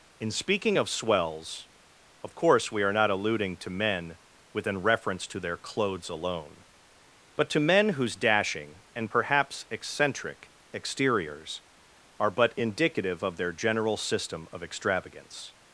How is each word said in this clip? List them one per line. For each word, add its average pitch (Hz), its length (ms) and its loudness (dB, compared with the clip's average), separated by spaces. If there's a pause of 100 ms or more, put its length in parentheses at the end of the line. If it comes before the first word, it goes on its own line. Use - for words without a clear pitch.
(180)
In 110 120 -4
speaking 196 460 0
of 120 140 2
'swells,' 82 760 0 (560)
of - 120 -14
course 151 360 6
we 104 120 0
are 98 100 2
not 107 160 6
alluding 101 480 0
to - 120 -10
men 90 480 -2 (360)
within 98 280 -2
reference 101 460 2
to 98 120 -8
their 85 180 -4
clothes 95 520 -4
alone, 82 540 -6 (720)
but 151 140 0
to 160 100 0
men 190 320 6
whose 135 260 -2
dashing, 95 680 0 (120)
and 113 160 -6
perhaps 135 640 0
eccentric, - 800 -4 (200)
exteriors 90 880 -2 (580)
are 107 120 4
but 117 240 4
indicative 110 680 0
of 90 140 -2
their 90 140 -2
general 110 460 0
system 82 560 -4
of 85 100 -12
extravagance. - 920 -6 (180)